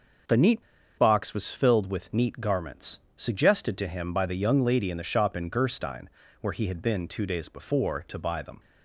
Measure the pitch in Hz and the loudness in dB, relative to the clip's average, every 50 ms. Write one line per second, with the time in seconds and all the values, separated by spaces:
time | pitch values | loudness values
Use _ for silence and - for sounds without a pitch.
0 | _ _ _ _ _ - 120 113 143 220 - - _ _ _ _ _ _ _ _ | _ _ _ _ _ 2 4 6 6 6 4 2 _ _ _ _ _ _ _ _
1 | 123 110 107 104 - - - 104 - - - - 139 127 120 110 98 95 98 92 | 6 6 6 4 2 -2 -4 -2 -4 -4 -2 2 4 4 4 4 2 0 -6 -6
2 | - - - 113 123 120 - - 110 107 98 92 82 73 - _ - - - - | -6 -4 -2 0 0 0 -2 -4 -2 -2 -2 -2 -2 -8 -12 _ -8 -8 -8 -8
3 | _ _ _ - - - 101 90 139 185 208 - - 120 98 - 98 85 85 90 | _ _ _ -6 -4 -4 -2 4 4 4 4 4 -2 -4 -4 -2 -4 -4 -4 -6
4 | 85 87 87 95 95 90 92 92 98 110 135 139 127 120 127 127 101 90 85 85 | -6 -2 0 -2 0 0 -2 -2 0 2 2 2 2 2 2 0 0 -2 -4 -4
5 | 82 - - 113 104 104 - 87 87 85 - 120 131 123 - - - 69 65 60 | -6 -2 0 0 0 0 0 -4 -6 -4 -2 -2 -2 0 -2 -4 -6 -6 -8 -12
6 | - - _ _ - - _ _ - 104 90 - 110 90 92 85 - 117 110 92 | -16 -18 _ _ -20 -20 _ _ -6 -6 -2 -2 -2 -2 -2 -2 -2 -2 0 0
7 | 87 82 - - 104 92 90 85 78 - - 71 - - 143 139 107 85 71 71 | -2 -4 -4 -4 -4 -2 -2 -4 -4 -8 -14 -16 -6 -2 -2 0 0 0 -4 -6
8 | - - - 87 76 85 85 80 69 - - - _ _ _ _ | -8 -8 -10 -6 -4 -4 -4 -4 -8 -10 -16 -20 _ _ _ _